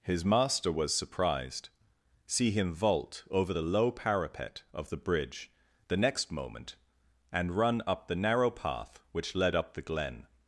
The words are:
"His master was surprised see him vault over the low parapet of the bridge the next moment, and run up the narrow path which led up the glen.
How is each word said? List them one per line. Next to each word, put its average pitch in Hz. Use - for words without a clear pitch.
"His 87
master 113
was 78
surprised 71
see 120
him 98
vault 85
over 95
the 82
low 101
parapet 92
of -
the 82
bridge 76
the 90
next 127
moment, 60
and 87
run 117
up 92
the 90
narrow 117
path -
which -
led 90
up -
the -
glen. 73